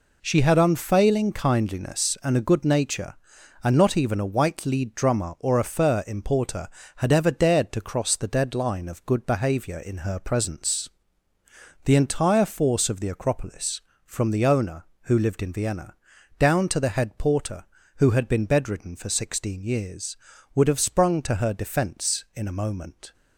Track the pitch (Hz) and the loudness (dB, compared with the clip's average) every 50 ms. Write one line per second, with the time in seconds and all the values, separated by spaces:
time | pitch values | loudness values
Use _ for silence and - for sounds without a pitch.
0 | _ _ _ _ - - - 160 131 156 165 160 170 170 170 139 - - 185 185 | _ _ _ _ -6 0 2 4 4 6 6 6 4 4 2 -2 0 2 4 4
1 | 208 214 214 214 214 208 - - - 156 123 117 110 101 98 92 95 98 - - | 6 4 4 2 0 -2 -4 0 0 2 2 2 0 -2 -4 -8 -10 -10 -6 -4
2 | - - - - - 139 127 123 110 - 175 160 - 151 147 147 139 - - - | -4 -4 -4 -4 -2 0 0 0 4 2 2 2 4 2 2 2 0 -2 -6 -8
3 | - - - - _ _ - - - - _ - - 123 123 143 190 196 - 180 | -8 -12 -14 -20 _ _ -20 -20 -20 -20 _ -4 0 2 4 6 4 4 4 0
4 | 139 110 107 101 101 98 98 120 143 170 - - - 139 131 135 131 110 _ - | 0 0 -2 -4 -4 -2 0 0 0 0 -2 -4 -6 -4 -2 -2 -4 -6 _ -2
5 | - 131 123 107 90 85 85 _ - 131 127 123 113 - - - 165 151 123 104 | 0 0 0 0 -2 -6 -8 _ -2 0 0 0 0 -2 -2 0 2 2 2 0
6 | - - 107 101 - - 139 135 123 - - 95 85 - - - - - _ - | -2 -4 -8 -8 -4 -2 -2 -2 -2 -4 -6 -10 -10 -12 -16 -20 -20 -20 _ -4
7 | - 120 143 160 160 170 147 - 170 165 175 160 113 - - 113 - - - 120 | 2 2 2 4 4 2 2 4 2 4 4 2 2 -2 -6 -10 -10 -4 -6 -4
8 | 113 - - - 113 104 - 131 135 127 117 123 127 123 101 92 87 87 87 - | -2 -2 -4 -4 -4 -2 0 -2 -2 0 -2 -2 -2 -2 -4 -4 -6 -10 -12 -12
9 | _ - 127 117 _ - 120 95 131 135 135 127 - - 87 82 - 98 95 90 | _ 0 0 0 _ -2 -2 0 0 0 0 -2 -4 -6 -10 -10 -10 -10 -10 -6
10 | 80 101 95 90 - - 123 123 117 87 76 - - - - - - - _ _ | -6 -4 -6 -4 -4 -2 0 0 0 -2 -6 -6 -4 -4 -4 -4 -6 -10 _ _
11 | _ _ _ _ _ _ _ _ _ _ _ - - - _ _ - - 135 139 | _ _ _ _ _ _ _ _ _ _ _ -20 -20 -20 _ _ 2 4 4 4
12 | 139 - - - 160 175 202 220 208 - - - 156 135 120 113 - - 107 95 | 4 2 0 0 2 4 4 4 2 0 0 0 0 0 2 0 -2 -2 -4 -4
13 | 104 98 90 - - 131 123 - - - - - - - - - _ _ _ _ | -6 -8 -8 -4 -2 -4 -2 -2 -8 -12 -12 -10 -8 -8 -8 -10 _ _ _ _
14 | _ _ - - 117 110 107 107 117 131 143 135 117 90 80 82 - _ _ _ | _ _ -4 -2 0 0 2 2 2 4 4 2 0 -2 -6 -12 -18 _ _ _
15 | _ - 120 117 107 113 92 - 101 90 87 104 107 110 107 87 76 - _ _ | _ 0 2 2 2 0 -2 -4 -8 -8 -6 -4 -4 -4 -6 -8 -10 -16 _ _
16 | _ _ _ - _ _ - _ 139 143 160 180 190 180 - 151 131 127 - 135 | _ _ _ -20 _ _ -2 _ 2 4 4 2 0 0 0 -2 -2 0 0 -2
17 | 123 107 _ _ - 147 147 143 - - 90 85 - _ _ _ _ _ _ - | -4 -4 _ _ 0 0 0 0 -2 -6 -12 -12 -16 _ _ _ _ _ _ 4
18 | 139 131 107 131 120 - 123 113 110 98 143 147 139 113 104 95 - 87 87 - | 4 4 4 2 2 2 0 0 2 2 2 0 2 0 -8 -8 -8 -14 -14 -10
19 | - 104 - - 113 - - - - 107 95 92 98 110 123 113 98 92 90 85 | -8 -4 -4 -4 -4 -4 -8 -6 -6 -6 -8 -6 -4 -4 -4 -4 -4 -6 -10 -12
20 | - - - _ _ - - - _ _ _ 135 139 147 147 - - - _ - | -12 -12 -12 _ _ -20 -20 -20 _ _ _ 2 4 4 4 0 -2 0 _ 4
21 | 180 180 175 160 - - 123 92 120 113 101 - 104 - - 151 120 87 - - | 4 4 2 0 0 -2 -2 0 0 -2 -2 -2 -6 -4 -2 -2 -2 -2 -6 -6
22 | - - - - - _ _ 120 107 101 90 98 104 110 104 92 80 82 - _ | -4 -4 -4 -4 -8 _ _ -8 -6 -6 -4 -4 -4 -4 -4 -6 -8 -12 -16 _
23 | - - _ _ _ _ _ | -20 -20 _ _ _ _ _